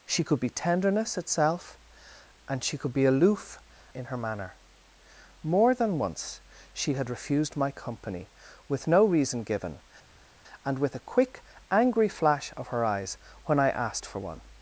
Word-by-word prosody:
She 170 - +1
could 150 -3 +1
be 125 - -1
tenderness 195 - +1
itself, 165 -1 0 0.7
and 135 -2 -4
she 150 - 0
could 145 -2 -5
be 135 0 +3
aloof 175 +10 +3 0.3
in 125 -1 -9
her 130 -1 -6
manner. 110 -5 -6 0.9
More 205 +10 +5
than 225 -10 0
once 90 - -5 0.3
she 145 - -1
had 135 -2 -3
refused 145 +4 -1
my 140 -1 0
company 110 -9 -10 0.4
with 140 +2 -3
no 185 +6 +8
reason 140 - +2
given, 95 -8 -5 0.8
and 135 -1 -2
with 140 -2 -1
a 130 - -12
quick, 255 0 +2 0.3
angry 225 +1 +5
flash 150 -6 +1
of - - -10
her 120 -2 0
eyes 100 -3 -2 0.3
when 150 -3 +3
I 135 -1 +5
asked - - -3
for - - -8
one. - - -10
145 Hz, 160 wpm, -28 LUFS, 125-180 Hz, 0.9 s, no